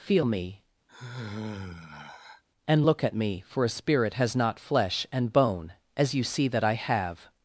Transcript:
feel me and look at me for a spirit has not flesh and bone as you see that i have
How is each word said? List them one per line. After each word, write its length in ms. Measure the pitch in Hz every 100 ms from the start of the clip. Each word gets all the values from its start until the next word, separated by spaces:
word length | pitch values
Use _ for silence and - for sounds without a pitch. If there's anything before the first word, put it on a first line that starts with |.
feel 240 | - 196
me 400 | 127 104 90 98 _ _ _ - 123 123 110 107 107 101 95 85 80 73 73 - - - _ _ -
and 180 | 156
look 180 | 151 151
at 140 | 117
me 300 | 107 107 92 -
for 180 | -
a 40 | 120
spirit 460 | - - 143 110
has 200 | 120 120
not 240 | 127 113 -
flesh 480 | - 139 98 - -
and 200 | 131 120
bone 400 | 139 123 92 82 - _ -
as 180 | 139
you 100 | 139
see 240 | 117 - 135
that 160 | 113
i 100 | 107
have 560 | 113 - 117 90 85 - _